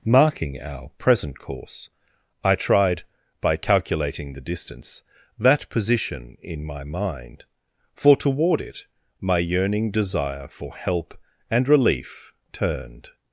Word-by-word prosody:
Marking 115 - +4
our 70 0 -10
present 105 - +2
course, - - -11 0.5
I - - +5
tried, 95 -3 +2 0.4
by - - +2
calculating 70 -1 0
the 70 - -11
distance, 85 +6 -5 0.3
that 130 +6 +4
position 110 - -1
in 80 -4 -8
my 75 -2 -8
mind, 75 -5 -6 0.5
for 145 0 +7
toward 150 +6 +2
it - - -10 0.3
my 95 -1 +1
yearning 95 +6 0
desire 70 -10 -1
for - - -11
help 90 -3 -4 0.3
and 125 +4 +2
relief 145 -5 +2 0.2
turned. - - -5
90 Hz, 115 wpm, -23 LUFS, 70-115 Hz, 0.5 s, for